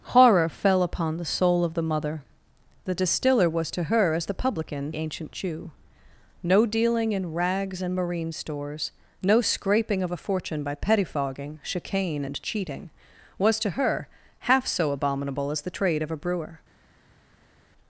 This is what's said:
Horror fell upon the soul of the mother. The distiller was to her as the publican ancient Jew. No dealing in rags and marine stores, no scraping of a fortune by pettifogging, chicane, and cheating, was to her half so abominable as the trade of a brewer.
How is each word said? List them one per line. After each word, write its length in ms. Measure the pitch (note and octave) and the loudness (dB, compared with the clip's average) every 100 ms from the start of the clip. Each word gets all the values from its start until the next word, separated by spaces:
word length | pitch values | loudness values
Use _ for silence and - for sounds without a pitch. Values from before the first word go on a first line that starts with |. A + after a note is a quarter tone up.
Horror 460 | - B3 B3+ F#3+ E3 | 4 8 8 8 2
fell 340 | - G3 F#3 | 2 2 2
upon 340 | F3+ - D#3+ E3 | 2 0 -2 -2
the 80 | |
soul 380 | E3+ - F3+ F3 | -4 2 2 4
of 100 | E3+ | 0
the 80 | E3 | -2
mother. 420 | D#3+ D#3 D3+ D#3 - _ _ _ _ - | 0 0 -2 -6 -12 _ _ _ _ -12
The 120 | - | -6
distiller 540 | F3+ F#3 - B3+ B3+ E3+ | -2 -2 2 2 4 4
was 220 | E3 E3 | 2 -4
to 120 | - | -4
her 300 | D#3 A3+ F3+ | 0 2 2
as 120 | D#3+ | 0
the 80 | - | -2
publican 580 | G3 C4 F#3 D#3 C#3+ C#3+ D3+ | -2 -2 -2 -6 -6 -6 -4
ancient 360 | D#3 - D#3+ | -6 -6 -10
Jew. 400 | - F#3 D#3+ E3+ - - - - - - - | -6 -6 -6 -10 -16 -20 -20 -20 -20 -20 -8
No 220 | E3+ G3 A3+ | 2 4 4
dealing 460 | A3+ A#3 A#3 A3+ | 2 2 2 0
in 220 | G3 F3+ | -2 -2
rags 480 | D#3+ F3+ F#3+ G3 F3+ | -2 -2 -2 -4 -4
and 140 | F#3 F#3 | -2 -2
marine 360 | F3 E3+ E3 | -2 -2 -4
stores, 600 | D#3+ - D3 C#3+ D3+ - _ _ _ | -6 -8 -6 -6 -8 -10 _ _ _
no 200 | F#3 A3 | 2 4
scraping 600 | A3+ - G3 G#3+ A3 F#3+ | 2 -2 2 0 2 -2
of 80 | F3+ | -2
a 60 | E3+ | -4
fortune 440 | - F#3 - D3+ | -2 -2 -2 -4
by 140 | C#3+ C#3+ | -4 -2
pettifogging, 840 | G3 G#3+ F3+ D3 C#3 C3+ D3 D3+ | 2 2 2 -2 -2 -4 -10 -10
chicane, 600 | - F3+ - G3 F#3 D3 | -6 -6 -2 -2 0 -2
and 160 | C#3 C#3+ | -4 -6
cheating, 480 | - G#3+ F3+ C#3 - - - - - - | -6 -4 -4 -8 -12 -18 -20 -20 -20 0
was 200 | G3+ G#3+ | 2 2
to 120 | G3+ | -2
her 360 | F3+ B3+ C#3+ - - _ _ | 0 0 0 -6 -20 _ _
half 240 | - C4 - | 2 2 2
so 240 | - D#3 | -2 -2
abominable 580 | C#3 C#3+ C#3 C#3+ C3+ C#3 | 0 -2 -2 -4 -4 -4
as 120 | D#3 | -4
the 100 | F#3 | -6
trade 300 | - F#3+ D#3 | -2 0 0
of 100 | D#3 | -2
a 60 | D#3 | -4
brewer. 420 | F3+ F3+ D#3 E3 _ _ _ _ _ _ _ _ _ _ _ _ | -4 -4 -6 -14 _ _ _ _ _ _ _ _ _ _ _ _